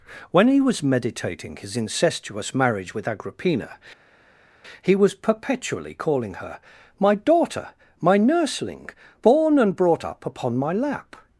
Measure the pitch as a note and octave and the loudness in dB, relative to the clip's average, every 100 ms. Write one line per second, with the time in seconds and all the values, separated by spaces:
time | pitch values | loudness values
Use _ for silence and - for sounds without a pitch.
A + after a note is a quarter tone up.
0 | - - - E3 A#3+ C#4 C4 - C#3 B2+ | -20 -20 0 4 4 4 2 0 0 0
1 | A#2+ - G2 F2 E2 D2+ G2+ A#2 A2 - | -2 -6 -8 -8 -12 -14 -8 -6 -4 0
2 | E3+ - - G#2 G2 C3 B2+ G#2 F#2 A2 | 0 -2 -12 -10 -6 0 0 0 -6 -8
3 | A2 G#2+ G2 - F#3 C3+ E2 - - - | -8 -8 -12 -4 -2 -2 -4 -16 -20 -20
4 | _ _ _ _ _ _ - - - G3 | _ _ _ _ _ _ -20 -6 0 4
5 | G3+ - - A3 - B3+ - G2 D2+ - | 2 2 -2 -2 -4 -6 -6 -10 -10 -8
6 | D#3+ C#3 A2 F2+ F2+ D#2 - - - _ | -4 -2 -4 -10 -14 -16 -20 -20 -20 _
7 | G3 G#3 C#4+ E4 D4 - - _ _ _ | 0 2 4 2 2 -4 -12 _ _ _
8 | D#3+ G3+ A3+ E4+ D4+ - G#2 C#2 - - | 2 4 4 2 -2 -4 -8 -10 -18 -20
9 | - _ G#3+ D4 D#4 D4 G#3 E3+ F3+ D#3 | -20 _ 4 4 4 4 4 4 2 2
10 | D#2+ - D3 - B2+ A#2+ C#3+ G3 C#4+ B3 | -2 -10 -12 -6 -4 -2 -2 -2 -4 -6
11 | - - _ | -12 -20 _